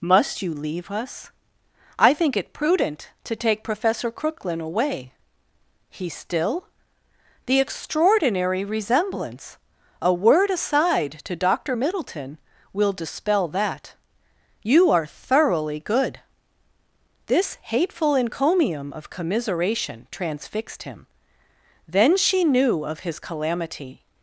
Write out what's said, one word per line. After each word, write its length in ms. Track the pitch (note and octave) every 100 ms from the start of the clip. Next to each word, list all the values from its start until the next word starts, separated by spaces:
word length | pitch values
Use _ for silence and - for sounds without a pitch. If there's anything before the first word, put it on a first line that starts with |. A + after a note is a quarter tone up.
"Must 380 | F3 F#3+ C#4 -
you 100 | F#3
leave 380 | D3+ D3+ E3 -
us?" 400 | G3+ B3 - - _ _ _ _ _ _ -
"I 160 | G#3
think 200 | D4 D#4+
it 180 | - -
prudent 580 | - D4+ F4 G3 D3+ - _
to 120 | -
take 280 | A3 A#3 G#3+
Professor 460 | - G#3+ A3+ A3+ A#3
Crooklyn 500 | - D4+ D#4 F#3 E3
away." 540 | D#3+ F#3 C#4+ E3 B2+ _ _ _ _ _ _ _ _
"He 180 | - F3+
still?" 560 | - - E3+ F3 E4 _ _ _ _ _ _ _ _
"The 140 | - C4+
extraordinary 1040 | C4+ - - D4+ E4+ G#4+ D4+ F#3+ F3+ F#3
resemblance!" 920 | G3 A3 G3+ C4 G4 G#3 B2+ - - - _ _ _ _
"A 100 | F3
word 380 | F3+ G#3 D#4 G4+
aside 720 | F#4 - D4 F4 A#3+ C#3+ D3+
to 100 | -
Doctor 400 | F3 F3+ A#3 -
Middleton 640 | A#3+ C#4+ F#4+ - D#3+ C3+ D#3+ _ _ _
will 220 | G3 G#3
dispel 560 | F#3+ E3 - - G#3 E3+
that." 440 | F3 G#3 C#3+ - - _ _ _ _ _ _
"You 280 | G#3 D4 F4+
are 160 | F3 D3+
thoroughly 760 | - - C4+ D4 E3+ D3+ D3+
good." 400 | - A#3 A3 - _ _ _ _ _ _ _ _ _ _ -
This 300 | C#4 - -
hateful 520 | - A#3 E4+ - D4+ C#4
encomium 800 | A#3+ - C#4 F#4+ B3 D3+ C#3+
of 160 | C#3+ -
commiseration 1000 | - E3 G#3+ A3+ E3+ F3+ A3+ - A#2 A#2+
transfixed 720 | - E3+ D3 - G#3+ A3 -
him. 260 | D3 F#2+ C#2 _ _ _ _ _ _ _ -
Then 280 | F#3 B3 F#4+
she 280 | - F#4
knew 400 | E4+ B3+ C4+ E3+
of 160 | C#3+ D#3
his 180 | F3+ D#3
calamity! 840 | - D#3+ D#3 F3 E3 - C3 B2+ _ _